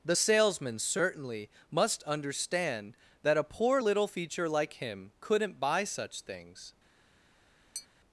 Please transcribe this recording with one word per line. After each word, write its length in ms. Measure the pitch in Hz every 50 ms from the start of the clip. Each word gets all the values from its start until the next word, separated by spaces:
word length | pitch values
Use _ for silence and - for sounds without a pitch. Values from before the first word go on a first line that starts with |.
| _
The 120 | 156 175
salesman 640 | 175 - - 214 214 214 208 170 - 147 123 113 107
certainly 680 | - - - 190 170 185 - 160 139 123 117 107 104 - _ - - _
must 340 | 143 160 202 220 - - -
understand 920 | 151 147 151 143 143 139 - - - 180 175 180 156 120 107 104 104 120 _ - - _ _
that 160 | - 147 151
a 60 | 156 147
poor 380 | - - - 220 247 269 277
little 280 | 233 208 202 202 208
feature 440 | 196 - 190 170 156 - - 175 160
like 260 | 151 151 151 151 -
him 380 | - 139 117 101 98 95 98 _ _
couldn't 400 | - - 190 214 214 196 - 135
buy 240 | 135 139 156 185 208
such 380 | 202 - - 110 98 - -
things. 520 | - - 98 90 85 87 90 - - - _ _ _ _ _ _ _ _ _ _ _ _ _ _ _ _ _ _ _ _ _ - - _ _ _ _ _